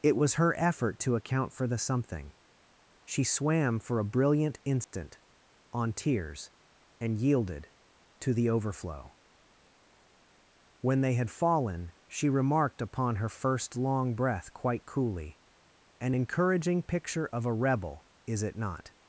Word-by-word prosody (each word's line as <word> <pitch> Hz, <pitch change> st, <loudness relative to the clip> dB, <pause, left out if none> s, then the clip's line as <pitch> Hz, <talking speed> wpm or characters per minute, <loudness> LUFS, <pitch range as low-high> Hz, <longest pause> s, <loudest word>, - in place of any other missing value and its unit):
It 150 Hz, -, +6 dB
was 150 Hz, -2 st, +4 dB
her 165 Hz, +1 st, +4 dB
effort 160 Hz, -, +1 dB
to 125 Hz, -, +2 dB
account 130 Hz, +4 st, -1 dB
for 130 Hz, -, -2 dB
the 120 Hz, 0 st, -1 dB
something. 105 Hz, -, -3 dB, 0.7 s
She 140 Hz, -, 0 dB
swam 140 Hz, -1 st, +3 dB
for 115 Hz, +1 st, -2 dB
a 105 Hz, -, 0 dB
brilliant 145 Hz, +7 st, +3 dB
instant 135 Hz, -4 st, -3 dB, 0.5 s
on 115 Hz, -2 st, -1 dB
tears, 90 Hz, -, -2 dB, 0.5 s
and 115 Hz, -1 st, -1 dB
yielded 115 Hz, -, +1 dB, 0.5 s
to 130 Hz, -, +1 dB
the 120 Hz, 0 st, +3 dB
overflow. 100 Hz, -10 st, -3 dB, 1.7 s
When 130 Hz, +2 st, +3 dB
they 130 Hz, -1 st, +3 dB
had 120 Hz, -3 st, 0 dB
fallen, 115 Hz, -, 0 dB, 0.2 s
she 150 Hz, -, 0 dB
remarked 140 Hz, +1 st, +3 dB
upon 120 Hz, +1 st, -1 dB
her 110 Hz, +2 st, -2 dB
first 130 Hz, +1 st, -2 dB
long 130 Hz, -1 st, +1 dB
breath 120 Hz, -6 st, -1 dB
quite 120 Hz, -2 st, -2 dB
coolly: 95 Hz, -, -3 dB, 0.6 s
"An 125 Hz, +1 st, 0 dB
encouraging 175 Hz, +7 st, +2 dB
picture 165 Hz, -2 st, -2 dB
of 120 Hz, +1 st, -4 dB
a 120 Hz, -, +1 dB
rebel, 110 Hz, -, 0 dB, 0.2 s
is 110 Hz, -2 st, -2 dB
it 105 Hz, -, -3 dB
not?" 100 Hz, -7 st, -7 dB
125 Hz, 140 wpm, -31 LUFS, 110-140 Hz, 1.7 s, It